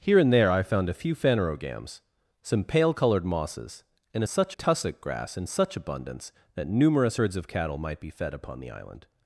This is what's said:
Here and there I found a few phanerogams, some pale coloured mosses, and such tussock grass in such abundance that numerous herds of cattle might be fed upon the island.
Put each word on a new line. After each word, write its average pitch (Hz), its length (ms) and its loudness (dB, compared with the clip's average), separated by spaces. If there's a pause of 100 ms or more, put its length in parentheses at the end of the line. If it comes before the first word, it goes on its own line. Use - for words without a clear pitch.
Here 202 160 6
and 139 160 6
there 113 160 8
I 92 140 4
found 95 260 0
a 87 60 -2
few 165 180 -4
phanerogams, 76 880 -2 (400)
some 107 220 -2
pale 160 280 2
coloured 110 320 2
mosses, 78 600 -4 (320)
and 113 100 0
such 185 300 0
tussock - 440 -2
grass 62 360 -8
in 90 100 -6
such - 280 -2
abundance 65 560 -10 (240)
that 76 140 -6
numerous 131 480 2
herds 98 240 0
of 85 100 -8
cattle 80 300 -4
might 78 240 -8
be 78 80 -12
fed 73 240 -8
upon 65 260 -12
the 64 100 -12
island. 50 360 -16 (200)